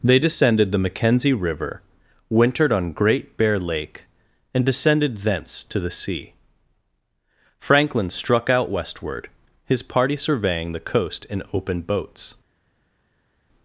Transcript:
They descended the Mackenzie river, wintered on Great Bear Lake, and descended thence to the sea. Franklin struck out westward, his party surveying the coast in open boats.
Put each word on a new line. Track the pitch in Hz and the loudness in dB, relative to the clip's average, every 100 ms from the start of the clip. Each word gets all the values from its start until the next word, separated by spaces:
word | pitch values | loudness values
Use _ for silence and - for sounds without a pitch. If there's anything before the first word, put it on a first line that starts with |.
They | 123 131 | 4 4
descended | 156 - 131 110 101 | 2 2 4 4 2
the | 98 | 2
Mackenzie | 92 - 113 123 139 | -2 0 2 2 2
river, | 120 87 78 73 - _ _ _ _ _ | 0 -2 -4 -6 -8 _ _ _ _ _
wintered | 110 120 127 151 | 2 4 2 0
on | 104 87 | 2 -2
Great | 78 104 120 - - | 0 0 0 -4 0
Bear | 110 104 | 0 2
Lake, | 87 80 78 - _ _ _ _ _ | -2 -4 -6 -16 _ _ _ _ _
and | 131 | 0
descended | 127 123 156 151 147 107 | 2 2 2 2 0 -2
thence | 104 90 69 - | -2 -2 -4 -8
to | - 104 | -6 -4
the | 87 | -2
sea. | - - 82 - _ _ _ _ _ _ _ _ _ _ _ _ _ | -4 -4 -6 -10 _ _ _ _ _ _ _ _ _ _ _ _ _
Franklin | - 143 147 120 92 | 4 4 4 0 -2
struck | - - 120 - | -4 0 0 2
out | 127 113 | 0 0
westward, | 95 - - 80 62 - _ _ _ | -4 -6 -8 -8 -10 -12 _ _ _
his | _ 127 | _ -2
party | - 127 131 143 | 0 0 0 0
surveying | - 135 101 85 85 | -2 0 0 0 -4
the | 82 | -8
coast | - 120 85 - | -2 -2 -2 -6
in | - 101 - | -6 -8 -4
open | 95 - 87 | -6 -4 -6
boats. | 87 101 76 - - - _ _ _ _ _ _ _ _ _ _ _ _ | -2 -4 -4 -8 -8 -10 _ _ _ _ _ _ _ _ _ _ _ _